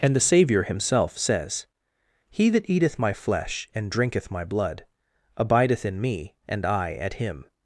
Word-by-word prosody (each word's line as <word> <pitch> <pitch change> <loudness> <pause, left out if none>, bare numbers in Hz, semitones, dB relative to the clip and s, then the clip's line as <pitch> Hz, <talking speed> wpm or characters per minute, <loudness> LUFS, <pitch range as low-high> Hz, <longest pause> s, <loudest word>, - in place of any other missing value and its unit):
And 135 -1 +5
the - - +4
Saviour 165 - +6
Himself 100 +1 0
says: - - -1 0.6
He 215 +3 +4
that 225 -3 +2
eateth 175 -5 +2
My 110 -5 0
Flesh - - -4
and 105 -2 -5
drinketh 110 -4 -1
My 90 - -5
Blood, 85 - -4 0.5
abideth 115 +1 +3
in 100 -1 -4
Me, 110 -6 -4
and 100 -4 -4
I 90 -3 -1
at 95 - -6
him. 95 - -7
110 Hz, 165 wpm, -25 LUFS, 100-130 Hz, 0.6 s, Saviour